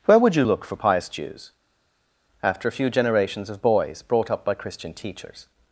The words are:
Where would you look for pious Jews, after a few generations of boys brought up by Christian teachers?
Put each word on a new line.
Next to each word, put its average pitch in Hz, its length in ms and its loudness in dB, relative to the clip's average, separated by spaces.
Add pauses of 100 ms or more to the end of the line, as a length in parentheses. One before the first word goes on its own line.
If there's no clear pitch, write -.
Where 214 120 8
would 233 180 4
you 143 100 4
look 104 200 2
for 95 140 -10
pious 92 320 0
Jews, - 420 -14 (920)
after 95 280 -2
a - 20 -2
few 131 180 -2
generations 107 600 0
of 101 120 -12
boys 95 400 0
brought 113 300 -2
up - 140 -4
by 101 100 0
Christian - 380 -12
teachers? - 540 -14 (240)